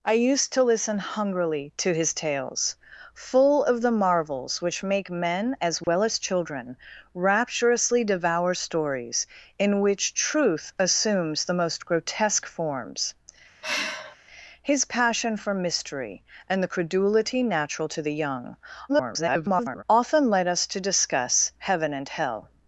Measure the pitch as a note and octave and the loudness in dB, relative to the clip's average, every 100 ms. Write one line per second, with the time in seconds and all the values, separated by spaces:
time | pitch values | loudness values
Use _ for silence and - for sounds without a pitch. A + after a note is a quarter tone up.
0 | - A3+ B3 C4+ - C4 B3+ A3 - G#3 | 2 4 4 2 2 2 4 4 0 -4
1 | - G#3+ G3+ F3+ E3+ D3+ C#3+ - F#3+ D#3+ | -4 -4 -2 0 0 -2 -6 -2 0 2
2 | D#3 - D#3 C#3 C3 - - - - - | 0 -2 -2 -2 -4 -4 -4 -6 -18 -20
3 | - - - C4 C#4 D4 - A#3+ A#3+ A3+ | -20 -18 2 6 6 6 4 2 2 2
4 | F#3+ F3 D#3 C3+ C3 - F3 - F#3+ G3 | 4 2 2 -6 -6 -4 -2 -2 -2 -2
5 | F#3 F3 E3+ F3+ A#3 C4+ E3+ D#3+ E3+ E3+ | -2 -4 -2 -2 -2 -2 -2 -2 0 2
6 | A3 - - F#3 D#3+ C#3 A#2+ B2+ - - | 2 -2 -2 -2 -2 -8 -10 -14 -18 -20
7 | - F3+ F#3+ G3+ A#3+ - A#3+ A#3+ - A#3+ | -14 -2 2 2 0 0 2 2 2 2
8 | A3 F#3 E3+ E3+ F3+ F3+ - E3 D3+ C3+ | 2 0 2 2 0 -2 -2 -2 -2 -4
9 | A#2 - - - - - G3+ G3+ G3+ G3 | -4 -6 -6 -12 -20 -2 0 2 2 0
10 | - - - D4+ C4 D#3 - - F3+ - | -2 -2 0 2 2 0 -6 -2 0 2
11 | A3 G3+ D#3+ D3+ - F3+ E3+ - - E3+ | 2 0 0 -4 -2 0 -2 -4 -2 -2
12 | - - G#3+ - - - D#3+ C3+ G2+ - | -2 -2 0 0 -4 -6 -4 -4 -8 -6
13 | - - - _ - - - - - - | -8 -8 -20 _ -20 -14 -6 -4 -6 -8
14 | - - - - - - - C#4+ - A#3+ | -14 -20 -20 -20 -20 -10 0 0 0 2
15 | A#3+ A3 A#3 G#3+ G#3+ G3 F3 - - C#3 | 2 2 -2 -4 -2 -2 -2 -4 -6 -8
16 | A#2 F2+ _ - - F#3+ F#3 - E3 F#3 | -8 -12 _ -20 -4 -2 0 -2 -2 0
17 | G3 A3 G#3+ B3+ A#3+ E3 D3 - D#3 - | 4 2 2 0 0 0 -2 -4 -4 -4
18 | D3 D3+ D3+ B2+ A#2+ - - - - C#4+ | -4 -2 -4 -4 -8 -16 -18 -18 0 0
19 | A#3+ - E3 E3+ D#3+ F#3 A3+ G2 - A3 | 0 -2 0 0 2 0 0 -6 4 4
20 | B3+ D#4 C4 F#3+ F3 F3 - G3 F#3+ - | 6 4 4 4 2 0 -2 -4 -2 0
21 | - C#3+ B2+ - - _ - F#3 D#3 C#3 | 0 0 2 2 2 _ -2 0 0 -4
22 | C#3 - C#3+ G#2+ - _ | -6 -4 -2 -4 -10 _